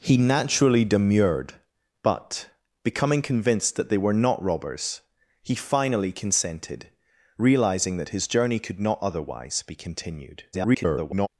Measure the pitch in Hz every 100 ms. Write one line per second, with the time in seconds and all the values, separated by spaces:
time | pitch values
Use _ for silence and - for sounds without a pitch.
0 | - 127 123 139 127 - 135 120 110 104
1 | 101 104 98 73 67 - _ _ _ _
2 | 113 92 - - - _ _ _ 117 -
3 | 143 147 - 123 113 110 - - - 101
4 | 101 107 123 - 95 82 73 64 - -
5 | _ _ _ _ - 123 - 139 135 117
6 | 95 - 104 - 90 80 - 60 - _
7 | _ _ _ - 123 135 107 92 95 90
8 | 78 98 - 117 120 113 - 95 104 107
9 | 98 82 71 60 64 - - 80 90 82
10 | 90 80 69 - - 92 98 127 85 73
11 | 76 95 101